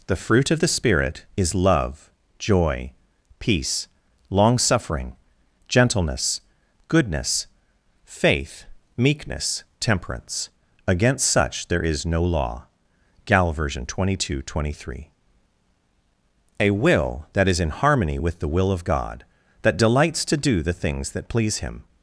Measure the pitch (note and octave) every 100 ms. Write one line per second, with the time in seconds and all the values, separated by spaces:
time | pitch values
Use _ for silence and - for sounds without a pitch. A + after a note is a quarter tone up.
0 | - F#2 - A2+ C#3 D#3+ F#3 - B2 E2
1 | C2 - - - F2 G2 F#2 D#2+ B1 C#2
2 | - _ _ _ - F#2 D#2+ B1 C2 _
3 | _ _ _ _ - F2 B1+ - - _
4 | _ _ _ F#2+ G#2+ B2 - B2 - D2
5 | B1+ - _ _ _ _ _ B2 B2 G2+
6 | D#2+ B1+ - - _ _ _ _ _ E3
7 | A#2+ D2 A#1 - - _ _ _ _ _
8 | _ - F3 E2 C2+ - - - _ -
9 | C3 D3+ - - - - - _ - F#2+
10 | - B1+ - - - _ _ _ - F2+
11 | A#2 C#3 - C3 C2 - - F2 D#2+ D2+
12 | E2+ E2 F2 D#2+ B1 A#1 - _ _ _
13 | _ _ - G2 F2 D#2 D2 - - -
14 | F#2+ F#2 - C#2 - - D2 D2+ - C2
15 | D2+ _ _ _ _ _ _ _ _ _
16 | _ _ _ _ _ - G#2 G2+ D3+ B2
17 | C2 B1 - G2 F#2+ F2 E2 - C#3+ C#3+
18 | D#2+ C#2+ E2+ - D2+ F2 F#2+ F#2 E2 C#2+
19 | A1+ A1+ - _ _ _ A2 - A2 B2
20 | E3 D#3 - D#3 C#3+ F#2+ D2+ E2+ D#2+ C#2
21 | C#2 - - A#2 G#2+ - B1 A1+ - _